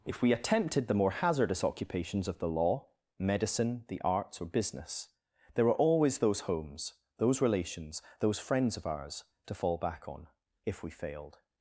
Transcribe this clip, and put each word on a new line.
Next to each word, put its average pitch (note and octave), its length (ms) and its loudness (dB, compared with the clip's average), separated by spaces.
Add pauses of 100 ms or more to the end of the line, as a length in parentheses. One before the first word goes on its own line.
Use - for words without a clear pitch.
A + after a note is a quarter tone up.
If - 160 -4
we A#2+ 120 6
attempted D3+ 540 0
the A#2 60 0
more G2 180 4
hazardous C3 520 2
occupations F#2 640 -2
of F#2 120 -6
the F2 80 -2
law, E2+ 400 2 (320)
medicine, A2 680 0
the - 140 -8
arts, F#2+ 400 -2
or F2 40 -4
business, - 640 -6 (440)
there A#2 120 2
were A#2 80 4
always D#3 440 4
those G#2+ 240 2
homes, D#2 540 -6 (220)
those B2+ 240 2
relations, F2+ 600 -2 (180)
those G#2+ 200 2
friends C3 380 0
of F#2 100 -10
ours D2 380 -6 (220)
to - 80 -8
fall F2 260 -2
back - 280 -6
on, D2+ 200 -12 (400)
if G2+ 160 -4
we E2+ 80 -8
failed. D2 480 -10 (220)